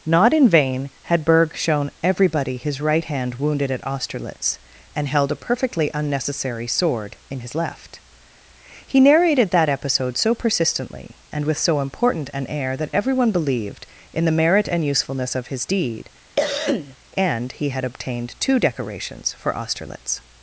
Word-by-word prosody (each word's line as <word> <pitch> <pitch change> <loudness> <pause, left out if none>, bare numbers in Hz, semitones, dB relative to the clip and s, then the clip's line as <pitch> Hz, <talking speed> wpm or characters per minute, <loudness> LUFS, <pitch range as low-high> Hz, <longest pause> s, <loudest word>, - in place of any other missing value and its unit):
Not 170 - +5
in 290 -6 +7
vain 135 -5 +3
had 170 -3 +1
Berg 165 0 +5
shown 145 -3 0
everybody 160 -8 +2
his 140 +2 -4
right 155 +2 +2
hand 130 -6 -4
wounded 140 +1 -1
at 130 -2 -4
Austerlitz 135 -1 -3 0.4
and 145 -2 -2
held 140 0 +2
a - - -7
perfectly 235 - -1
unnecessary 140 -5 -3
sword 120 - 0
in 135 -2 -7
his 120 +3 -10
left. 165 +1 -5 0.9
He 270 - +4
narrated 285 - +6
that 165 -4 +4
episode 130 -3 0
so 225 +2 +3
persistently 220 -8 -1 0.2
and 150 0 -3
with 155 -1 0
so 155 -4 +2
important 145 - -1
an 140 -1 -4
air 130 -3 -3
that 155 0 -4
everyone 250 +1 +2
believed 130 - -2 0.3
in 165 +1 0
the 165 - +3
merit 165 +6 +3
and 170 -3 0
usefulness 135 -2 0
of 125 -1 -5
his 130 -2 -3
deed, 150 - -2 1.1
and 130 -11 0
he 145 -1 -3
had 130 -1 -4
obtained 120 -1 -6
two 265 -1 +3
decorations - - -3
for - - -3
Austerlitz. - - -5
150 Hz, 155 wpm, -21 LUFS, 130-170 Hz, 1.1 s, in